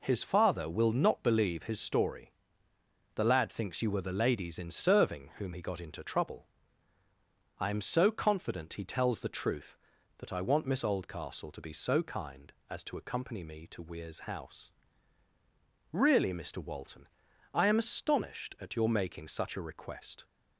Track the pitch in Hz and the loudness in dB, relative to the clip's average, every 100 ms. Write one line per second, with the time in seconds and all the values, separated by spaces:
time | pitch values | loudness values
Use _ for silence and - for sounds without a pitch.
0 | - 123 - 196 220 101 80 85 113 117 | 2 0 4 4 6 4 -2 2 4 6
1 | 190 - 123 113 101 85 - 110 - 131 | 4 4 2 4 4 0 -4 -4 0 2
2 | 92 65 58 _ _ _ _ _ _ _ | 2 -2 -14 _ _ _ _ _ _ _
3 | _ - 110 127 120 - 104 - 110 98 | _ 0 4 4 2 -2 -4 0 0 0
4 | 92 92 120 110 85 85 85 - - 208 | 0 2 2 2 -2 -4 -6 0 4 6
5 | 139 76 69 - 95 85 90 87 80 - | 4 0 -10 -8 -6 -4 -6 -6 -6 -10
6 | - 165 170 64 _ _ _ _ _ _ | -2 -2 -2 -6 _ _ _ _ _ _
7 | _ _ _ _ _ _ 101 104 - 165 | _ _ _ _ _ _ -2 0 2 4
8 | 202 220 - 202 - 85 80 - 95 - | 4 4 0 2 -2 -6 -6 -6 -4 0
9 | 127 113 113 - 117 76 - - _ _ | 2 0 -4 -2 -2 -2 -8 -20 _ _
10 | _ _ - 90 95 147 - 131 110 98 | _ _ -6 -4 2 0 2 0 0 -2
11 | - 85 73 - 78 - 80 78 - 147 | -2 -8 -8 -8 -10 -10 -10 -6 0 0
12 | 170 104 73 69 71 _ _ 87 - 82 | 0 -6 -6 -12 -20 _ _ -10 -8 -10
13 | - 123 127 107 80 78 82 - 82 82 | -4 -6 -4 -8 -8 -10 -12 -12 -8 -8
14 | 82 80 - 90 65 - - _ _ _ | -8 -10 -8 -8 -10 -16 -18 _ _ _
15 | _ _ _ _ _ _ _ _ _ 175 | _ _ _ _ _ _ _ _ _ 2
16 | 285 269 107 87 85 - 80 71 67 64 | 4 6 4 -2 -6 -8 -6 -8 -8 -14
17 | 69 _ _ _ _ - 196 220 220 - | -18 _ _ _ _ 2 4 2 0 -2
18 | - 285 185 - - - 95 117 113 110 | 2 2 0 -10 -12 -10 -6 0 2 2
19 | 95 - 78 - 95 98 82 - - 73 | 0 -4 -6 -4 -4 -4 -8 -8 -10 -10
20 | - - - _ _ | -12 -16 -20 _ _